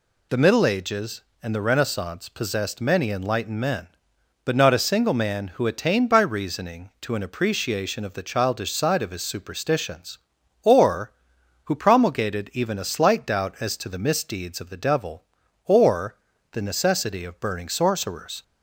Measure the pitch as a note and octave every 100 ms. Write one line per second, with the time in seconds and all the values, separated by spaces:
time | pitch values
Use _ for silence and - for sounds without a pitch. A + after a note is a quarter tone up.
0 | _ _ _ B2+ D#3+ A#3+ D3 G2 F#2 G2+
1 | A2+ - _ _ A#2 A2 G#2 C3+ C#3 -
2 | F2 E2+ - - G#2 A2 G#2 - A#2+ F3+
3 | A#2 G2+ F#2+ A2+ A2 G#2+ C3 A2 F2 _
4 | _ _ _ _ - B2 C3+ B2+ - G3+
5 | A#3 B2+ G#2+ G2+ G2 - A#2 - D#3+ G#3
6 | B3 A3 G3 G#2 F#2+ - F2+ E2+ F#2 _
7 | - A2 F#2+ - G3 G#3 - G2+ F#2+ -
8 | G#2 F#2+ - B2+ B2+ B2 F#2+ - D#3 F#3+
9 | G2+ F2 - G#2+ - E2+ - D#3+ - E2
10 | - - _ _ _ _ G#3 B3+ C3 F2+
11 | G#2+ _ _ _ _ _ - C#3+ G3 B3
12 | A3+ B2+ G#2+ G#2 G2+ B2+ A2+ G2+ F#2 -
13 | E3 A3 D3 G2+ F#2+ - A2 - G#2 F#2
14 | A#2+ D#3 - G2 F2 - F2 F2+ C3 D3
15 | F#2 D#2 _ _ _ _ - G#3 F#3+ F2
16 | G2 _ _ _ _ A#2 G2+ - F#3 F3+
17 | A2 G2 F2 E2+ G#2+ F2+ F2 - F3 F#3+
18 | - E2+ - - _ _